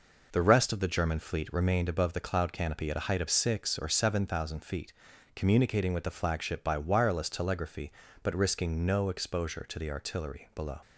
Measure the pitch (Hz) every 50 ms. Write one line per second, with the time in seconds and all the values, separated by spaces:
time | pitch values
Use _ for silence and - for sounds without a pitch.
0 | _ _ - - - _ - 87 85 98 113 127 - - 113 95 98 90 - -
1 | 85 82 80 80 - - - 80 78 - - 87 90 92 92 90 87 87 85 92
2 | 90 82 - 85 - - - 90 87 82 - - 87 82 78 - 80 76 76 82
3 | - - 98 90 85 - - - - 120 113 101 - - - - - 82 - -
4 | - 110 101 104 98 - 90 82 80 76 78 78 - - 98 82 - - _ _
5 | - - - - - _ _ - - 95 104 123 131 - - 104 92 92 90 87
6 | - 87 - - - 85 82 80 - - 82 78 _ 80 78 73 73 80 98 110
7 | 123 110 90 82 73 - - - 87 92 95 82 82 - - - 73 71 - -
8 | - - - - - 104 87 90 98 95 - - 90 85 80 80 85 92 98 101
9 | 101 95 90 - - - - 87 85 78 - - - - - - 80 76 73 73
10 | _ - - 90 78 71 67 - - - _ - 80 73 69 69 - - -